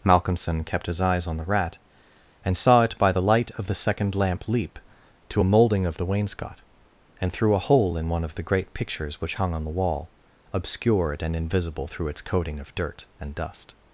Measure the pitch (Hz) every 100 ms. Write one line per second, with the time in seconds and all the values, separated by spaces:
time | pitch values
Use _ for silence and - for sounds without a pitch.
0 | 98 90 - 90 - 80 80 87 - 82
1 | 92 90 85 80 82 104 85 - _ _
2 | _ _ _ _ 98 90 - 120 113 -
3 | 98 92 95 113 117 - 98 101 - 104
4 | 101 98 95 87 - 117 98 - - -
5 | _ _ _ 104 92 107 117 101 90 80
6 | 90 101 104 - - - - _ _ _
7 | _ - 92 - 107 101 - 139 95 82
8 | 82 85 80 - 82 95 - - - -
9 | 76 - 82 - 92 80 78 85 92 73
10 | 80 _ _ _ _ 98 - - 120 104
11 | 80 73 80 82 82 92 85 73 71 -
12 | 78 - - 92 78 76 73 - 82 -
13 | - _ 76 73 80 - - - _